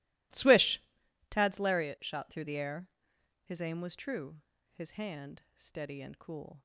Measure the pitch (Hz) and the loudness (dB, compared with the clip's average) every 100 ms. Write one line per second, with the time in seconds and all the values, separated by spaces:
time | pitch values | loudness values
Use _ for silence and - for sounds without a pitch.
0 | _ _ _ - 269 226 - - _ _ | _ _ _ 4 10 10 8 0 _ _
1 | _ _ _ - 202 202 202 180 151 - | _ _ _ 0 0 2 2 2 0 -6
2 | - 147 - - 147 147 143 151 185 _ | -8 -8 -8 -8 -6 -4 -4 -8 -12 _
3 | _ _ _ _ _ 175 165 165 175 - | _ _ _ _ _ -8 -6 -4 -8 -8
4 | - 240 139 156 _ _ _ - 165 - | -6 -6 -8 -14 _ _ _ -12 -12 -8
5 | 214 147 139 160 _ _ - - 143 139 | -8 -8 -12 -16 _ _ -14 -10 -8 -8
6 | 131 - - 156 151 143 | -12 -14 -12 -10 -12 -16